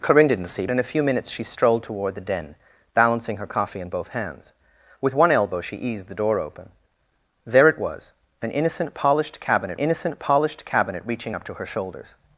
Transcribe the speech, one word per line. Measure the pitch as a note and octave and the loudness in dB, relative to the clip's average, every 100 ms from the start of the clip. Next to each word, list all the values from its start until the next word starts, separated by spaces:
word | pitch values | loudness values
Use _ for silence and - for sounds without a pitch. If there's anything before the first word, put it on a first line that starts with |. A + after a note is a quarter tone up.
Corinne | - D3 D3+ | 6 6 6
didn't | G#2 | 2
see, | F2 - G2 | -2 -4 -2
in | B2+ | -2
a | |
few | A#2+ D#3 | -2 -2
minutes | C#3+ B2+ - | 0 -2 -4
she | - | -8
strolled | A2+ - B2 A#2 | -8 2 4 4
toward | A2+ G#2 G2 | -2 -4 -4
the | G2 | -4
den, | F#2+ F#2+ D2+ - _ _ _ | -4 -4 -6 -16 _ _ _
balancing | - A#2 A#2 A#2 G2+ | 4 4 4 -2 -8
her | G2+ | -4
coffee | - G#2 G2+ | -2 -2 -6
in | F2+ | -6
both | F2+ F2 | -6 -6
hands. | B2 G2 B1+ - _ _ _ _ _ | -6 -6 -10 -18 _ _ _ _ _
With | C3+ | -2
one | C3+ E3+ | 4 6
elbow | C3+ G2 F2+ | 6 2 -2
she | - G#2+ | -6 -6
eased | B2 G#2+ F#2 | -6 -6 -8
the | |
door | F#2+ G#2+ G#2 | -2 0 0
open. | D#2 - - _ _ _ _ _ _ _ - | -2 -10 -20 _ _ _ _ _ _ _ 4
There | B2+ D#3 | 6 6
it | - | 4
was: | F2+ D2+ - _ _ _ | -4 -6 -14 _ _ _
an | A2 | -6
innocent | C#3+ E3 - E3 | -2 -2 -2 -8
polished | - C#3+ C#3+ D3+ - | 0 2 2 0 -6
cabinet | - G#2+ F#2+ E2+ | 0 0 0 -4
innocent | D3 D#3+ E3+ - | -2 0 -2 -6
polished | - C#3+ D3+ - | 0 2 2 -4
cabinet | - A#2+ G#2 F#2 | -2 0 0 -4
reaching | G#2 A#2 A2+ | -6 -6 -6
up | A#2 | -8
to | - | -8
her | F#2 F#2+ | -10 -6
shoulders. | A2+ F#2 C#2+ - - _ | -6 -6 -10 -18 -20 _